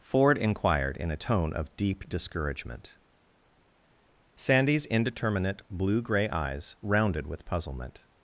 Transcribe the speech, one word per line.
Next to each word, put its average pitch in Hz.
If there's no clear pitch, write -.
Ford 139
inquired 78
in 82
a 76
tone 87
of -
deep 98
discouragement. 71
Sandy's 139
indeterminate, 107
blue 98
gray 107
eyes 71
rounded 101
with 78
puzzlement. 67